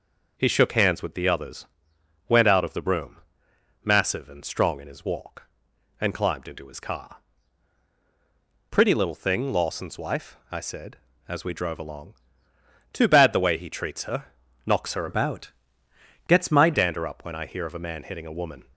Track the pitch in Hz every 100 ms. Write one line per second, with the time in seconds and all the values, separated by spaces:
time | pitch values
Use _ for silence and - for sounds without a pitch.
0 | _ _ _ _ 127 - 127 117 98 85
1 | 82 90 90 82 71 - - _ _ _
2 | _ _ _ 117 107 95 82 85 80 87
3 | 71 - _ _ _ _ _ _ 104 104
4 | 92 82 73 71 - - 92 71 71 69
5 | 90 87 - - _ _ _ _ _ _
6 | 107 95 101 71 76 71 67 - - 82
7 | 67 - _ _ _ _ _ _ _ _
8 | _ _ _ _ _ _ _ - 220 131
9 | 90 76 95 95 139 95 82 - 87 -
10 | 80 143 - - _ 85 - 82 80 -
11 | _ _ - 87 92 82 87 78 78 73
12 | 80 _ _ _ _ _ _ _ _ -
13 | 247 147 131 98 90 80 82 - 82 -
14 | - 131 - _ _ _ - 104 - 98
15 | 82 98 147 117 - _ _ _ _ _
16 | _ _ - 180 - 147 165 135 90 85
17 | 80 - 90 80 78 95 82 85 85 80
18 | - 85 80 80 85 71 -